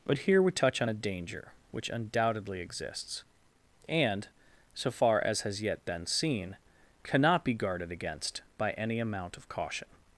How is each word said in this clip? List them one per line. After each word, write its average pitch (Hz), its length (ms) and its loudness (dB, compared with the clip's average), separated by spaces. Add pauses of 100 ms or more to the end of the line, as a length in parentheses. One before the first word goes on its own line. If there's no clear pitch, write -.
But - 140 2
here 190 220 6
we 185 100 4
touch - 300 2
on 117 80 2
a 113 60 0
danger 95 560 -6 (220)
which - 200 -6
undoubtedly 110 720 -2
exists, - 600 -10 (680)
and, 120 380 0 (460)
so - 180 -2
far 113 340 4
as 107 160 2
has 101 200 -4
yet 98 240 -2
been 85 220 -4
seen, 101 500 -2 (460)
cannot 156 420 4
be 127 80 2
guarded 90 400 -2
against 80 480 -6 (160)
by 104 140 0
any 113 280 -2
amount 98 380 -4
of - 120 -18
caution. - 400 -6 (280)